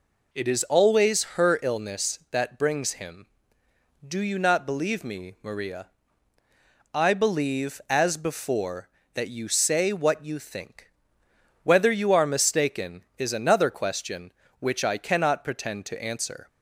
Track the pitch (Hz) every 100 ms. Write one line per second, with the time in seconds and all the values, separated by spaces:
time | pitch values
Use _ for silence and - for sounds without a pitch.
0 | _ _ _ 139 123 123 - 156 208 220
1 | 208 214 - - 175 160 135 113 107 98
2 | - - _ 123 120 123 147 151 127 -
3 | 92 87 101 _ _ _ _ _ _ _
4 | 139 180 202 196 185 175 139 139 180 220
5 | 127 98 92 95 107 104 98 90 95 _
6 | _ _ _ _ _ _ _ _ _ 147
7 | 170 202 220 165 139 135 139 - - 135
8 | 175 160 156 - - 120 92 90 - _
9 | _ 127 120 117 110 - - 160 190 202
10 | 151 156 151 151 - - - - _ _
11 | _ _ _ _ _ _ - 180 220 214
12 | 202 185 147 139 - 160 143 - 90 87
13 | _ - 127 113 127 208 151 - 98 -
14 | - 92 90 _ _ _ 127 127 117 104
15 | - 170 156 135 - 127 113 104 - -
16 | 113 117 - - - _